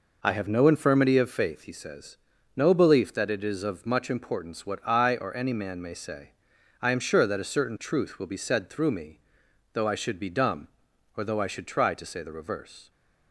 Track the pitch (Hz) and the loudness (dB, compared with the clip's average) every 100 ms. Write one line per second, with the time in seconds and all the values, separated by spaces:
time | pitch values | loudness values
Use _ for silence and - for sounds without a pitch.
0 | _ _ 104 101 95 110 147 151 143 135 | _ _ -2 -2 0 4 6 6 4 4
1 | 131 131 123 - 92 73 - - 80 71 | 6 4 2 0 -2 -4 -16 -14 -14 -14
2 | - - _ _ _ - 151 180 170 143 | -18 -20 _ _ _ 2 4 6 8 8
3 | 98 - 104 104 104 98 101 90 117 123 | 6 -2 -2 -2 -2 -2 -4 -6 -2 -2
4 | - 123 - 107 82 80 - 98 - 117 | -2 -6 -4 -6 -6 -12 -8 -6 0 2
5 | 123 123 95 123 127 117 95 90 87 85 | 2 0 -6 -4 -4 -2 -4 -8 -10 -10
6 | - 73 71 _ _ _ _ _ 123 127 | -12 -12 -14 _ _ _ _ _ 0 0
7 | - 196 113 101 95 147 123 110 - 151 | 2 2 4 0 -2 -2 -2 -6 -4 -2
8 | 95 - 92 95 - 120 92 - 156 98 | -2 -8 -8 -8 -2 -2 -2 -2 -2 -2
9 | 78 - _ _ _ _ _ 113 107 101 | -8 -18 _ _ _ _ _ -2 -2 -2
10 | - 92 95 92 127 76 78 _ _ _ | -4 -6 -4 0 0 -2 -10 _ _ _
11 | _ - 104 107 98 - 90 - 113 85 | _ -8 -4 -2 -2 -6 -6 0 0 0
12 | - 90 80 78 78 90 - - - _ | -10 -10 -10 -10 -8 -8 -10 -20 -20 _
13 | _ _ _ | _ _ _